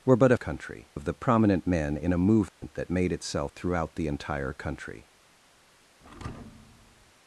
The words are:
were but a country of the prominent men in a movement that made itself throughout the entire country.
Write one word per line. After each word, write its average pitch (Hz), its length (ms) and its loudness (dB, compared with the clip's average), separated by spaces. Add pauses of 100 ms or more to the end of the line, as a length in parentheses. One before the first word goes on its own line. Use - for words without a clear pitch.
were 131 100 8
but 123 160 6
a 123 60 6
country - 600 -6
of 71 100 -10
the 80 100 -2
prominent 110 520 4
men 76 320 0
in 85 140 0
a 87 60 2
movement 92 560 0
that 69 160 -8
made 90 220 0
itself 76 420 -6
throughout 87 420 -4
the 80 120 -4
entire 71 440 -6
country. 62 560 -12 (2250)